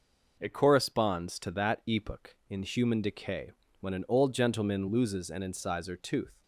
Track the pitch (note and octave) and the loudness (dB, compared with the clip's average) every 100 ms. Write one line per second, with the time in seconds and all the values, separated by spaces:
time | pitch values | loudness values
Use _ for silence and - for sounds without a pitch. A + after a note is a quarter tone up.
0 | _ _ _ _ - - C#3 C#3 - - | _ _ _ _ -10 4 6 6 4 2
1 | G#2+ F2 F2 - - F2+ G#2 - - A2 | 2 0 -4 -8 -6 -2 0 0 0 -2
2 | - - - _ _ G2 F#2+ - A#2+ A2 | -2 -12 -16 _ _ -8 -4 0 2 2
3 | G#2 - - F2 B1 _ _ _ F#2+ F#2 | 0 -4 -8 -6 -8 _ _ _ -6 -6
4 | F#2 A#2+ C#3 B2 A#2+ A2 G2+ G2 F#2+ A2+ | 0 2 2 2 0 2 0 0 0 0
5 | A#2+ F#2+ F2 E2 F#2+ F2+ G2 E2+ E2+ F2 | 0 -2 -6 -6 -6 -6 -4 -4 -4 -10
6 | - C3+ - - | -4 -4 -4 -14